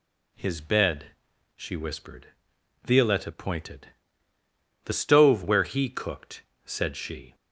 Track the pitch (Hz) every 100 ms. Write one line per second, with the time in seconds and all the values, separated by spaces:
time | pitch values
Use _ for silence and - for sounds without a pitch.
0 | _ _ _ _ 101 80 76 107 95 76
1 | - _ _ _ _ _ - 85 78 73
2 | - 64 - _ _ _ _ _ - 127
3 | 117 98 - - - 85 - 71 - _
4 | _ _ _ _ _ _ _ _ - 104
5 | - 147 151 110 90 104 90 135 131 -
6 | - 73 - - _ _ - - 85 73
7 | - 76 - _ _